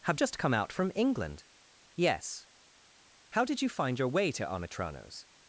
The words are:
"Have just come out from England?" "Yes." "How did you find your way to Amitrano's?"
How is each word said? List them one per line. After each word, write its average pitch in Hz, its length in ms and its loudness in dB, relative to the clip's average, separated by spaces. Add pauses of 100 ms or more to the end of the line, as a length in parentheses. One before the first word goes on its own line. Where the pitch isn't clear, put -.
"Have 160 140 2
just - 240 0
come 131 160 4
out 104 180 0
from 185 220 0
England?" 190 480 0 (520)
"Yes." - 520 0 (880)
"How 233 120 2
did 285 160 -2
you - 80 0
find 127 300 0
your 131 80 2
way 170 240 2
to 123 120 -4
Amitrano's?" 80 840 -6 (220)